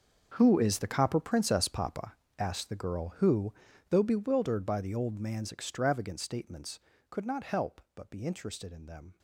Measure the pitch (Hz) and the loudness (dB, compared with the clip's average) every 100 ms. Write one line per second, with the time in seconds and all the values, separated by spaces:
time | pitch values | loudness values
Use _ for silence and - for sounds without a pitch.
0 | _ _ _ - 240 185 110 - - - | _ _ _ 6 8 8 4 2 -2 2
1 | 135 160 - 233 208 98 - - - - | 4 2 2 0 2 2 0 -2 -4 -4
2 | - - _ - 98 92 - 101 92 87 | -12 -16 _ -4 -4 -4 -8 -6 -4 -2
3 | 85 - 196 117 101 - - - _ 180 | -4 2 4 4 0 -8 -20 -20 _ 2
4 | 214 214 214 269 135 110 95 104 95 110 | 4 0 2 0 2 0 0 -2 0 -2
5 | 120 104 110 110 107 - - - 131 131 | -2 -2 -4 -4 -6 -8 -10 0 0 2
6 | 98 80 - 120 - 80 - - _ _ | -4 -8 -6 -6 -8 -12 -12 -16 _ _
7 | _ - 214 269 - 196 113 - _ - | _ -8 -6 -8 -4 -2 -2 -8 _ -18
8 | - 101 143 175 107 - 92 85 80 82 | -14 -8 -6 -6 -8 -10 -12 -12 -14 -14
9 | 82 - | -16 -20